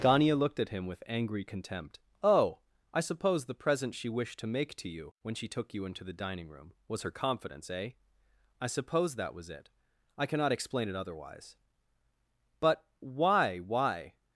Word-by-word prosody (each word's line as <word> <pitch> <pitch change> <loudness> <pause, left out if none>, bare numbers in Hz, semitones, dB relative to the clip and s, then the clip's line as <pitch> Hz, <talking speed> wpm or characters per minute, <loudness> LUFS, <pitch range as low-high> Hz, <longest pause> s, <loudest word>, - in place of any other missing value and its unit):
Gania 145 +4 +8
looked 145 +1 +2
at - - +1
him 95 -4 -5
with 90 -1 -9
angry 115 -3 -2
contempt. 95 -6 -9 0.2
"Oh! - - +7 0.3
I 165 - +3
suppose 175 -2 +1
the 130 - -6
present 130 -3 +1
she 120 - -5
wished 120 0 -3
to 115 - -6
make 135 +6 -1
to 95 - -7
you, 80 -1 -11
when 110 0 -5
she 115 - -5
took 115 -1 -6
you 100 -2 -4
into 95 -1 -8
the 95 +1 -10
dining 95 -4 -5
room, 75 -3 -18
was - - -4
her - - -3
confidence, - - -3
eh?" 95 +5 -4 0.7
"I 125 - -2
suppose 150 +6 +1
that 115 - -4
was 85 -1 -12
it; 80 - -13 0.5
I 145 - +2
cannot 145 -1 +2
explain 120 -2 0
it 95 - -5
otherwise." 90 -5 -9 1.0
"But 160 0 +4
why, 145 - +4
why? 120 +9 0
115 Hz, 180 wpm, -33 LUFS, 95-145 Hz, 1.0 s, Gania